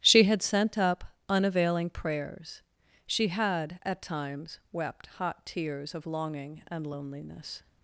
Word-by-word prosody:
She 225 -1 +12
had 210 -1 +4
sent 210 +2 +3
up 180 -3 +3 0.2
unavailing 180 -3 +3
prayers 160 +2 -6 0.5
she 220 -2 +4
had, 180 -4 0
at 190 -1 -3
times, 145 0 -6
wept 165 -3 -5
hot 175 -2 -3
tears 150 -2 -5
of 160 - -9
longing 155 -2 -5
and 165 -3 -6
loneliness. 140 - -9
170 Hz, 130 wpm, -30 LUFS, 150-190 Hz, 0.5 s, She